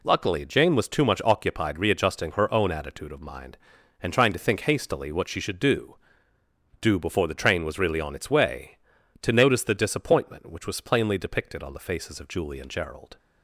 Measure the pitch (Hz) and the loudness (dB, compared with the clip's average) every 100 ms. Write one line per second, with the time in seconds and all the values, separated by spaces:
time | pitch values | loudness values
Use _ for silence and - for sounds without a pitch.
0 | - 175 104 80 71 131 170 131 - - | 2 2 2 -2 0 4 4 4 0 2
1 | 131 95 113 104 92 - 78 76 104 92 | 2 4 2 2 0 -2 -6 0 0 2
2 | 95 - 80 101 104 110 98 78 71 - | 0 0 -4 0 2 2 2 -2 -8 -12
3 | 85 73 76 67 65 - _ - _ _ | -12 -12 -12 -14 -14 -20 _ -20 _ _
4 | 87 104 113 90 - 101 - 151 - 71 | -2 4 2 2 -2 0 0 -2 -2 -8
5 | 69 80 - 98 95 90 139 90 - - | -4 -4 -4 -4 -6 0 2 2 -4 -20
6 | _ _ _ _ _ _ _ _ 113 95 | _ _ _ _ _ _ _ _ 2 2
7 | 82 - 85 78 120 90 78 78 87 80 | 0 0 0 2 2 2 0 -2 0 0
8 | 73 73 - 147 113 64 - _ _ _ | -4 -8 0 2 2 -2 -14 _ _ _
9 | _ _ - 117 135 123 - 104 104 - | _ _ 0 6 6 4 0 0 0 -2
10 | - 156 - - - 85 - - - 120 | 2 2 2 -16 -16 -12 -8 -10 0 0
11 | 110 98 - - - - 69 69 - 87 | 2 0 -2 -6 -6 -12 -10 -12 -6 -6
12 | - - 69 95 76 67 65 90 76 - | -8 -16 -8 -6 -6 -8 -8 -8 -8 -10
13 | - - _ _ | -20 -20 _ _